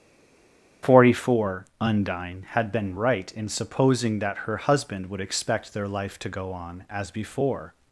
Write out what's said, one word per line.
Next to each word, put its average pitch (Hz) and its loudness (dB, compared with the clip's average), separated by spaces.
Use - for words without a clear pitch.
Forty 123 8
four 98 0
Undine 95 -2
had 110 0
been 101 -2
right 104 -2
in 107 -6
supposing 117 0
that 101 -4
her 110 -4
husband 101 0
would 95 -8
expect - -4
their 101 -4
life 98 -6
to 101 -8
go 95 -8
on 90 -12
as 101 -8
before. 110 -6